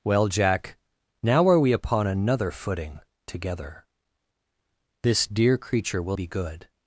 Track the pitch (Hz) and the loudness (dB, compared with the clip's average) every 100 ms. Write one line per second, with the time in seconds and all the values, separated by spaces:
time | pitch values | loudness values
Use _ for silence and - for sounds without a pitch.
0 | - 101 107 98 95 95 - - _ _ | 2 2 2 2 2 0 -4 -20 _ _
1 | _ _ 113 139 180 170 135 117 - 110 | _ _ 2 4 6 6 4 2 0 0
2 | 101 95 104 131 95 - - 87 78 73 | 0 0 0 0 -2 -4 -6 -6 -6 -12
3 | _ _ - 90 90 87 - - _ _ | _ _ -14 -8 -6 -6 -10 -16 _ _
4 | _ _ _ _ _ _ _ _ _ _ | _ _ _ _ _ _ _ _ _ _
5 | 120 110 - 104 117 127 - 120 - 95 | 0 0 -2 2 2 2 0 -4 -2 -4
6 | 87 95 87 98 85 80 - _ | -4 -6 -4 -6 -6 -10 -20 _